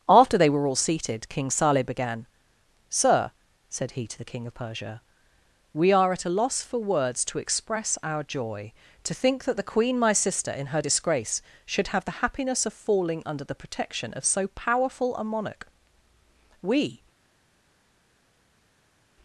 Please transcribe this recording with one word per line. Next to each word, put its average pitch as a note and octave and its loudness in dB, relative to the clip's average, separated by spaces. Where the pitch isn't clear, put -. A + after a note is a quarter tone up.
After A3+ 8
they E3 8
were C#3+ 2
all C3 0
seated, B2+ -2
King C3+ -4
Saleh C#3+ 2
began: A#2+ -6
"Sir;" F#3+ 4
said - -6
he A#2 -6
to - -14
the A#2 -12
king A#2+ -10
of A#2+ -14
Persia, A2+ -10
"we E3+ 4
are F#3+ 6
at F3+ -6
a F3+ -2
loss G#3+ 0
for - -6
words D3+ 0
to - -8
express - -4
our D#3 -4
joy, A2 -6
to - -6
think C4 0
that B3+ -2
the - -6
queen B3 2
my A3+ 4
sister, - 0
in C3+ -6
her D#3 2
disgrace, D3 0
should - -2
have F#3+ 0
the - -4
happiness B3+ -2
of A3 -4
falling F3 0
under C#3+ -6
the C#3 -8
protection - -8
of - -10
so G3 0
powerful B3 -2
a A3 -6
monarch. G#3+ -8
We A3+ 0